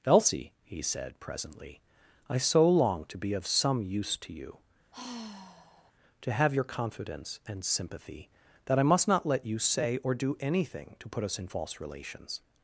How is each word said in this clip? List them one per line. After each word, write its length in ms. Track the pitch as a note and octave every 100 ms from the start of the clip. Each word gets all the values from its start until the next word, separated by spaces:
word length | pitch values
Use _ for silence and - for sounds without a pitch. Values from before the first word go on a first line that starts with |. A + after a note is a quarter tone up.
"Elsie," 480 | - F#3 - C#2 - _
he 180 | _ E2
said, 380 | - - B1+ -
presently, 600 | - - - - C#2+ - _ _ _ _ -
"I 120 | B2+
so 280 | - E3 E3
long 380 | F3+ A#2+ F2
to 140 | D#2 F#2+
be 140 | G2+
of 120 | G2+
some 380 | - - C#3+ B2+
use 340 | F#2+ G2+ G2 -
to 160 | -
you, 240 | D#2 C2 - _ _ _ - B3+ A#3+ A3 G3+ F#3 F3 - - _ _ _ _
to 100 | -
have 220 | A2+ D3+
your 100 | C3+
confidence 760 | - - A#2 - F#2 D2+ - - -
and 180 | G2
sympathy, 640 | - - F2 E2 - D2 - _ _ _
that 120 | - C3
I 60 |
must 240 | C#3 F3 -
not 180 | F#3
let 180 | D#3+ C3
you 140 | A2+ A2
say 400 | - - A#2+ C3
or 100 | C3
do 240 | B2+ C3+ C#3+
anything 560 | C3+ F3+ D#3+ - - -
to 100 | -
put 140 | -
us 160 | G2+ -
in 80 |
false 340 | F#2 F#2+ D#2 -
relations. 640 | D2+ C#2+ C#2+ - C#2 - _ _